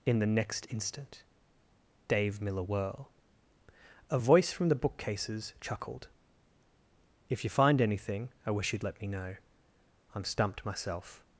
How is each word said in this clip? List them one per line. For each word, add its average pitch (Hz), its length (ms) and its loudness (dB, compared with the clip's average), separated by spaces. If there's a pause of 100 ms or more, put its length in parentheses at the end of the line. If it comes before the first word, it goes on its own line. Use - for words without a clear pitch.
In 117 140 4
the 107 80 4
next 110 420 0
instant, - 540 -8 (840)
Dave 104 340 0
Miller 98 220 -4
whirl. 98 520 -4 (960)
A 143 80 2
voice 135 360 6
from 175 180 0
the 151 60 6
bookcases 110 840 -6
chuckled: - 500 -10 (1200)
"If 123 140 -4
you 110 60 -2
find 139 320 6
anything, 107 500 -2 (140)
I 110 60 -2
wish 101 220 0
you'd 107 120 -6
let - 180 -6
me 104 60 -6
know. 95 300 -6 (760)
I'm 101 100 -6
stumped - 400 0
myself!" - 640 -8 (140)